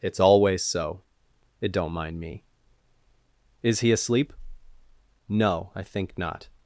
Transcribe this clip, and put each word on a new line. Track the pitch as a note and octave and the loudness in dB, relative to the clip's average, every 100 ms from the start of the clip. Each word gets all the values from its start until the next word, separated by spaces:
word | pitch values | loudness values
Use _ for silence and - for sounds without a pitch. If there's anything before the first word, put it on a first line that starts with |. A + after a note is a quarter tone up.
'It's | F#2+ - | -6 4
always | F#2+ G2+ G2+ F#2 | 6 8 6 2
so. | - F2 D#2+ F#2 _ _ _ _ _ _ | -2 -4 -6 -10 _ _ _ _ _ _
It | A2 | -4
don't | F#2 D#2+ | -2 -4
mind | E2 D#2+ E2 | -6 -8 -10
me.' | E2 - _ _ _ _ _ _ _ _ _ _ _ _ | -12 -14 _ _ _ _ _ _ _ _ _ _ _ _
'Is | A#2 A2 | -2 2
he | A#2 | 2
asleep?' | A2 - A#2+ C#3+ - - - - - _ _ _ _ - | 2 2 0 0 -8 -14 -14 -18 -20 _ _ _ _ -4
'No, | G#2+ G#2+ E2+ G2 | 0 2 0 -6
I | G2+ | -14
think | F#2+ G2+ F#2+ - | -8 -8 -8 -6
not. | F2 - - _ | -6 -8 -18 _